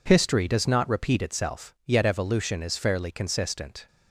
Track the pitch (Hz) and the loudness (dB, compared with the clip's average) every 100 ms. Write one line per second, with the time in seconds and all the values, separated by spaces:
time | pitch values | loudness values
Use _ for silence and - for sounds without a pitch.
0 | - 185 - 117 87 113 - 123 127 107 | 6 4 6 0 0 0 2 0 0 -2
1 | - 123 82 - 87 - - _ - 120 | 0 0 0 -4 -6 -6 -16 _ 0 2
2 | 107 101 95 113 - 90 82 - 110 92 | 4 0 0 -2 -2 -6 -4 -2 0 0
3 | 87 - 92 - 92 - 71 - - _ | -4 -6 -4 -2 -4 -6 -10 -14 -20 _
4 | _ | _